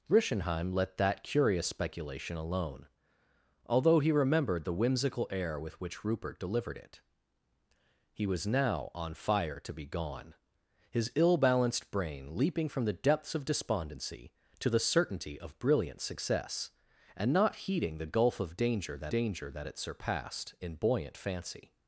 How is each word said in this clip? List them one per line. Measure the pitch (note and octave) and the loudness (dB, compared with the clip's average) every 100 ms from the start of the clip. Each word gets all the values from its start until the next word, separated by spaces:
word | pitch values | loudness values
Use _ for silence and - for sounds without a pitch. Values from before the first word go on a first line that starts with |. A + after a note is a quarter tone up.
| - | 4
Rischenheim | G#3 A3 A2 E2 E2 F2+ | 4 4 -2 0 0 0
let | F#2 F#2+ - | 0 0 2
that | G2 - | 0 0
curious | - D3 B2+ F2+ - | 0 2 4 2 -2
speculation | - E2+ - D2 C#2 - E2+ | -4 -4 -4 -8 -8 -6 -6
alone, | D#2+ F#2 D#2+ C#2 D2 _ _ _ _ _ _ _ | -2 -2 -2 -6 -16 _ _ _ _ _ _ _
although | - B2 D#3 E3 | 0 4 6 6
he | D3+ | 6
remembered | D3 C3+ D#3 A#2+ F2 | 4 4 2 2 0
the | D#2+ | 0
whimsical | F2 A#2+ B2+ C3 B2 G#2+ | 0 2 2 0 -2 -2
air | F#2+ E2+ D2+ | -2 -2 -4
with | D#2+ - | -6 -6
which | F2+ - | -8 -4
Rupert | G#2 A2 D2+ - | -2 -2 -4 -6
delivered | F#2 A#2 G2+ C#2+ | -2 -2 -2 -10
it. | - - _ _ _ _ _ _ _ _ _ _ _ | -14 -20 _ _ _ _ _ _ _ _ _ _ _
He | - | -2
was | G#2 F2+ G2+ | 0 2 2
now | B2+ B2+ D#2+ G#1+ | 2 2 0 -4
on | E2+ E2 | -6 -6
fire | E2 - G#2 E2 - | -4 0 2 2 -4
to | - | -8
be | D2+ | -8
gone, | C#2+ F2 D#2 C2+ - - _ _ _ _ _ | -4 -2 -2 -6 -12 -20 _ _ _ _ _
his | A#2+ A2+ | -2 0
ill | - E3+ E3+ | 2 4 6
balanced | C3 B2+ B2 - - | 4 4 2 0 -4
brain | G2+ E2 C#2+ C2+ | -2 -2 -4 -6
leaping | E2 D#3+ E3+ D#3 | 0 0 0 -4
from | - | 0
the | A2 | -2
depths | F#2 C#3 D3+ - | 2 2 2 0
of | D#3 | -6
despondency | C#3 D3 - G2+ D#2 C#2+ - A#1+ A#1+ _ _ _ | -2 -4 0 -2 -2 -8 -10 -10 -14 _ _ _
to | A#2+ | 2
the | A2+ | 4
certainty | - E3 F3 F#2+ - D2 | 4 4 2 -4 -6 -10
of | D#2+ - | -12 -4
brilliant | B2 C#3+ D#2 - | 2 2 2 -6
success, | - - - G#2 - - - _ _ _ _ | -8 -8 0 0 0 -8 -10 _ _ _ _
and | - A2 | -2 2
not | E3+ G#3 | 4 2
heeding | - - F#3+ F2+ D#2 | 0 -2 0 -2 -4
the | |
gulf | D#2+ A2+ A#2+ - | 0 4 4 2
of | E2+ E2+ | -6 0
danger | A#2+ A2+ F2 D2 | 0 0 -4 -6
that | D2+ | -2
danger | A2+ A#2 F2 C#2+ | 0 0 -4 -8
that | D2 D2+ | -8 -8
it | - | -8
surpassed | - D2+ - E2+ A#1 - - _ | -10 -6 -4 -4 -4 -12 -12 _
in | F2 D#2+ | -10 0
buoyant | A2 B2 C#2+ - | 2 2 -2 -8
fancy. | G2+ F2+ F2 - - _ | -6 -6 -8 -14 -18 _